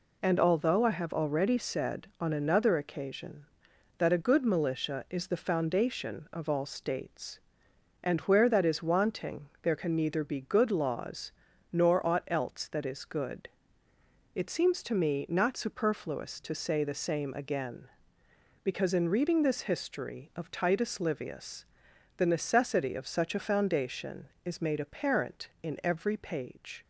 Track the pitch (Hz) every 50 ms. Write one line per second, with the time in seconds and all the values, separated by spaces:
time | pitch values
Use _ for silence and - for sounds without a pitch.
0 | _ _ _ _ - 190 180 170 - 175 170 156 156 160 170 208 240 226 165 160
1 | 175 160 - - 156 147 147 156 190 208 247 240 - - - 165 135 123 117 -
2 | - - _ _ 170 160 156 147 147 147 165 214 220 233 180 147 143 - - -
3 | 139 135 127 - - - - 147 143 _ _ _ _ _ _ _ _ _ _ _
4 | 175 170 180 175 - 240 262 311 262 233 190 165 151 131 131 - - - 139 135
5 | - _ - 180 - - 175 - - - 170 165 165 160 175 190 233 254 - -
6 | - 117 104 - 151 - - 170 156 - 147 139 139 - - - _ - 135 131
7 | - - _ - - - - - _ _ _ _ _ _ _ _ _ _ _ _
8 | - 180 175 160 - - 190 208 233 247 233 196 180 165 156 - 175 160 170 185
9 | 202 220 214 - - 151 - 147 147 - _ _ - 170 156 - - 175 165 160
10 | 156 156 - 160 147 - 151 139 131 _ - 208 254 208 214 165 147 131 117 -
11 | - - - - - - _ _ _ _ _ _ _ _ - 170 175 170 160 -
12 | - 170 170 175 - - 175 160 127 - _ - - - - 151 135 131 135 -
13 | - _ - 151 135 123 - - - - _ _ _ _ _ _ _ _ _ _
14 | _ _ _ _ _ _ _ 185 185 - - - 339 359 349 - - - 233 190
15 | 170 151 143 139 143 - 170 180 202 262 - - - 226 _ - - 214 214 -
16 | - 165 143 - - - - - - - 156 - - - 160 151 147 143 143 -
17 | - - 156 151 143 139 - 143 139 - 147 139 131 123 117 - - - _ _
18 | _ _ _ _ _ _ _ _ _ _ _ _ _ 196 180 - 196 175 185 175
19 | 175 165 180 233 294 320 330 320 294 277 247 - - - 180 - - - - -
20 | 127 120 120 123 131 - _ 180 160 - - - - 180 190 202 240 - - -
21 | 180 165 151 - - - 69 - - - - - - _ _ _ _ - - -
22 | _ _ _ - 185 170 170 160 - - - 233 262 - - 185 139 127 - 120
23 | 135 - - 175 165 - - 196 - - 202 202 202 190 175 147 127 127 - -
24 | - 135 - - - - _ _ _ 175 - - 165 156 151 147 143 _ - -
25 | - 277 262 185 123 - - _ - - _ _ - 165 143 - - 170 175 165
26 | - 208 214 208 - - 185 143 127 - - - - - - - -